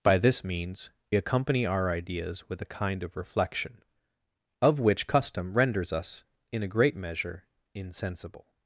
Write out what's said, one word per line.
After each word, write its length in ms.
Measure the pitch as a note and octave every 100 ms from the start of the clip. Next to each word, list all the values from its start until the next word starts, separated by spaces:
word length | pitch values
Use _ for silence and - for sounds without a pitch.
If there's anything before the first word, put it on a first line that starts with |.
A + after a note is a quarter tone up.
By 140 | G#2 F#2+
this 260 | A#2 B2
means 460 | F#2+ F2 F2+ F#2 - _ _
accompany 500 | G#2 - B2+ C3 C3
our 240 | G#2+ F#2+ F#2
ideas 600 | E2+ F2 F2 E2+ F2 -
with 120 | F#2
a 120 | -
kind 300 | - G2 F#2+
of 100 | F2
reflection, 680 | - - - F2+ - - - _ _ _ _ _ _ _ _
of 200 | C#3 D3
which 260 | A2+ G2 -
custom 460 | C#3+ - - F2+
renders 400 | G#2+ C3 G2+ F2
us, 320 | D#2+ F#2 - _ _ _
in 120 | A#2
a 60 | G2+
great 280 | G#2 C#3 F#2+
measure, 500 | F2 E2 F2 F2+ _ _ _
insensible. 720 | G2+ F#2 - F#2+ F2+ F2 - _ _